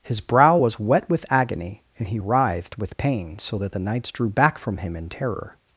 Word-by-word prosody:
His 115 Hz, -4 st, -4 dB
brow 145 Hz, -, +7 dB
was 120 Hz, -9 st, +2 dB
wet 115 Hz, +6 st, +2 dB
with 165 Hz, -2 st, -1 dB
agony 110 Hz, -6 st, -1 dB, 0.2 s
and 115 Hz, -, -6 dB
he 110 Hz, +3 st, -4 dB
writhed 105 Hz, -4 st, 0 dB
with 105 Hz, -5 st, -8 dB
pain 105 Hz, -, -3 dB
so 110 Hz, -, -4 dB
that 100 Hz, -1 st, -6 dB
the 100 Hz, -, -6 dB
knights 110 Hz, +5 st, -3 dB
drew 120 Hz, -2 st, -2 dB
back 145 Hz, +9 st, +3 dB
from 105 Hz, -6 st, -6 dB
him 85 Hz, -3 st, -8 dB
in 80 Hz, +1 st, -11 dB
terror. -, -, -7 dB
110 Hz, 220 wpm, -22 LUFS, 95-130 Hz, 0.2 s, brow